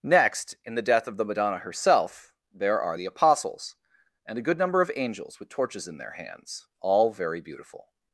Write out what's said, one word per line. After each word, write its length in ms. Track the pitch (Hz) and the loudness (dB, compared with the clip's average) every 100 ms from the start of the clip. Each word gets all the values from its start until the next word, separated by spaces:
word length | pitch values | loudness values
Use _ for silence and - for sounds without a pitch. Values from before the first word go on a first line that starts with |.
Next, 520 | - 170 117 - - - | 6 6 4 0 -12 -16
in 80 | - | -6
the 80 | 117 | -4
death 260 | 113 113 123 | 4 2 2
of 100 | 101 | -4
the 80 | |
Madonna 340 | 107 104 104 90 | -2 0 0 -2
herself, 760 | 95 - 190 135 82 - - _ _ | -8 -2 4 4 2 -10 -20 _ _
there 300 | 95 101 104 | -4 0 0
are 160 | 87 82 | -2 -4
the 80 | |
Apostles, 720 | 92 - 160 147 - - - _ _ _ _ _ - | -8 4 4 4 0 -10 -16 _ _ _ _ _ -10
and 120 | 113 | -6
a 40 | |
good 160 | 120 170 | -2 0
number 220 | 185 185 | 0 2
of 100 | 175 - | 0 -2
angels 440 | 127 98 - - | -6 -6 -12 -14
with 100 | - | -12
torches 400 | - 127 101 87 | -4 -4 -6 -12
in 80 | 76 | -12
their 140 | 58 | -14
hands, 560 | - 64 - - - _ _ | -12 -14 -16 -16 -18 _ _
all 320 | 92 98 113 | 2 4 4
very 300 | 98 85 85 | 0 -4 -4
beautiful. 480 | 80 71 - - _ _ _ | -10 -16 -16 -20 _ _ _